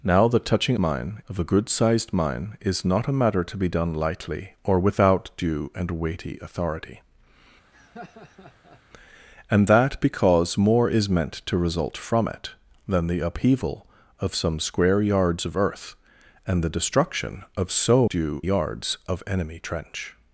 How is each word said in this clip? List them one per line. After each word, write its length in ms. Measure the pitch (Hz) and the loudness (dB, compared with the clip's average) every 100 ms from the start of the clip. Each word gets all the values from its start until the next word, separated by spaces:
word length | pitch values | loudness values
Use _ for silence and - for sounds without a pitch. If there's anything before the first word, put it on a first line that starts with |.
Now 240 | 95 92 117 | 4 4 6
the 120 | 117 | 4
'touching 400 | - 110 - 117 | 2 0 2 0
mine' 420 | 85 67 64 107 - | 0 -2 -6 -10 -10
of 100 | 92 | -6
a 60 | |
good 240 | 85 95 117 | 2 2 2
sized 460 | - 113 117 - | 0 2 2 0
mine 420 | 95 76 62 98 - | -2 -2 -4 -8 -4
is 240 | 101 90 90 | -4 -2 0
not 220 | 95 117 | 0 0
a 100 | 139 | 0
matter 260 | 117 101 | 2 0
to 140 | - 95 | -4 -2
be 100 | 92 | -2
done 260 | 85 85 | 0 -2
lightly 600 | 78 80 85 - 76 95 _ | -2 -4 -4 -8 -8 -10 _
or 160 | - 92 | 0 2
without 500 | 95 - 98 92 - - | 2 4 4 4 -2 -6
due 340 | 85 76 71 | -2 -2 -6
and 160 | - 87 | -6 -6
weighty 480 | 82 82 80 - - | -2 -4 -6 -10 -12
authority, 640 | 87 - 85 80 - 62 _ _ _ _ _ _ _ _ _ 226 190 226 190 - 180 _ _ - _ - - - - - - | -12 -6 -4 -4 -10 -20 _ _ _ _ _ _ _ _ _ -20 -18 -20 -20 -20 -20 _ _ -20 _ -20 -20 -20 -20 -20 0
and 200 | 104 101 | 2 6
that 320 | 110 135 - | 6 4 0
because 560 | 143 - 95 85 87 - | -2 2 4 4 2 0
more 320 | 101 117 117 | 2 4 2
is 200 | 113 101 | 0 2
meant 260 | 90 73 - | 0 -2 -8
to 120 | - 92 | -4 0
result 400 | 87 85 71 - | 0 -2 -4 -8
from 300 | - 113 107 | -2 -2 -2
it 240 | - - - _ _ | -6 -16 -18 _ _
than 220 | - 92 85 | -2 0 0
the 140 | 87 | -2
upheaval 680 | 82 - 127 131 76 - _ _ _ _ | -2 0 2 2 0 -8 _ _ _ _
of 160 | 95 | -6
some 240 | - 87 78 | -2 -2 -2
square 420 | - - 90 98 | -4 2 4 4
yards 440 | 104 98 90 85 | 2 2 2 0
of 100 | 87 | -4
earth 400 | 92 101 - - - _ _ _ _ | -2 -2 -4 -18 -20 _ _ _ _
and 200 | - 90 | -2 -2
the 100 | 80 | 0
destruction 680 | 85 - 131 160 - 53 57 - | -2 0 0 0 -4 -8 -12 -10
of 160 | - 90 | -6 -4
so 380 | - - 123 117 | -2 2 4 4
due 340 | 87 78 73 | 0 -2 -4
yards 560 | 85 98 76 57 - - - | -2 0 -2 -6 -8 -10 -6
of 160 | 87 - | -8 -4
enemy 320 | 95 80 82 | -4 -4 -8
trench. 560 | - 85 - - - - _ | -8 -8 -8 -14 -16 -18 _